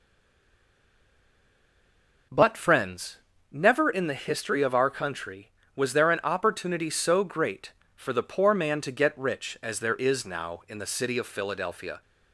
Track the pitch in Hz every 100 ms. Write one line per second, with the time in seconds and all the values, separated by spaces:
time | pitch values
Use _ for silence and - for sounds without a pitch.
0 | _ _ _ _ _ _ _ _ _ _
1 | _ _ _ _ _ _ _ _ _ _
2 | _ _ _ 131 226 - - 147 95 90
3 | - - _ _ _ 139 196 254 311 190
4 | 170 131 - 147 - 147 135 123 131 -
5 | 143 131 104 95 101 _ _ - 139 139
6 | 160 165 147 180 220 - 180 170 160 -
7 | - 180 196 160 139 98 - _ _ _
8 | - 123 - - 202 208 151 151 143 127
9 | 147 131 131 101 - - 117 107 113 -
10 | 131 135 98 85 85 85 - 107 98 -
11 | 123 120 107 - 101 95 90 - 90 73
12 | _ _ _